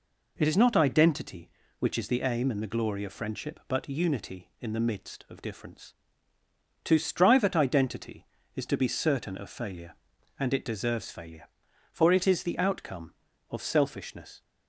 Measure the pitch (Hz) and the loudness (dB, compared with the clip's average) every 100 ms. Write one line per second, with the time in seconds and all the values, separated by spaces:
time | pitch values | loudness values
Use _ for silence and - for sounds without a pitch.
0 | _ _ _ - 156 165 240 202 143 151 | _ _ _ 0 2 4 4 6 4 6
1 | 165 147 - 90 - _ _ _ 120 - | 4 4 -8 -12 -16 _ _ _ -2 -2
2 | 107 127 135 120 127 104 107 113 110 101 | -2 -2 0 0 0 -2 -2 0 0 -2
3 | 101 - 107 107 - - _ 131 - 139 | -6 -6 -6 -6 -10 -12 _ -4 -4 -2
4 | 175 127 - 92 - _ 113 113 117 101 | 0 0 -4 -12 -14 _ -4 0 0 -2
5 | - - - - 110 - 92 - - _ | -8 -18 -18 -10 -10 -10 -16 -16 -20 _
6 | _ _ _ _ _ _ _ _ - 160 | _ _ _ _ _ _ _ _ 2 2
7 | - - 185 254 196 170 139 143 131 - | 2 4 6 6 4 2 4 4 2 -2
8 | - 87 _ _ _ - - 131 131 - | -12 -16 _ _ _ -10 -2 0 0 0
9 | 160 135 - 95 101 - 110 90 85 - | 0 0 -2 -8 -10 -8 -8 -8 -12 -18
10 | _ _ _ - 135 131 - 107 120 117 | _ _ _ -6 -2 -2 -2 -4 -2 -2
11 | - - 82 80 - _ _ _ _ - | -6 -14 -14 -16 -20 _ _ _ _ 2
12 | 165 180 190 180 175 - 185 - - 87 | 4 4 4 2 0 0 -2 -2 -8 -10
13 | 82 _ _ _ _ 117 - 156 139 101 | -12 _ _ _ _ -8 0 2 2 -2
14 | - - - - _ _ | -12 -14 -16 -20 _ _